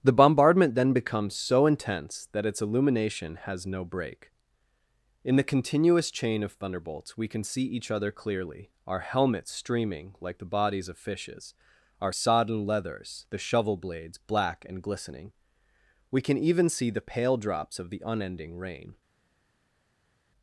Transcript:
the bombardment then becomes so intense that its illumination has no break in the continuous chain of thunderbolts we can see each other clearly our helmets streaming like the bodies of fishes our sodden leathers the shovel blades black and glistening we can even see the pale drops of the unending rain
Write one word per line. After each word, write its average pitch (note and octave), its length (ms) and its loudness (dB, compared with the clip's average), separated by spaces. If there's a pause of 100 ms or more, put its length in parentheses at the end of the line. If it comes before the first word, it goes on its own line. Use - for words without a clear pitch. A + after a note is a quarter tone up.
the C3 100 8
bombardment D3 600 8
then B2+ 200 4
becomes G#2+ 420 0
so C3 320 4
intense G2+ 640 -2
that G#2 140 -2
its G#2 160 -2
illumination A2 840 0
has F#2+ 240 -8
no F#2 180 -6
break F2 460 -10 (920)
in B2+ 120 2
the C3+ 80 4
continuous D#3+ 680 2
chain A2 320 -2
of G2+ 120 -4
thunderbolts E2+ 680 -8
we A2+ 80 -2
can A2 160 -4
see B2+ 180 -4
each B2 300 -4
other G#2 200 0
clearly F#2+ 600 -6 (160)
our F#2 140 -2
helmets B2+ 500 0
streaming G2 680 -4
like F2+ 200 -8
the F#2 140 -8
bodies G2+ 360 0
of F2 80 -14
fishes - 560 -10 (480)
our F#2+ 100 0
sodden A2+ 560 2
leathers F2+ 640 -6
the G#2 80 -8
shovel G#2+ 380 0
blades E2 420 -12
black G2 520 -2
and F#2 120 -10
glistening F2 520 -8 (760)
we C3 100 2
can C#3 160 2
even E3+ 320 4
see B2 200 -2
the G2+ 120 -2
pale B2 340 0
drops G#2 420 -4
of F2 120 -10
the G2 160 -10
unending F#2 500 -6
rain F2+ 400 -12 (1500)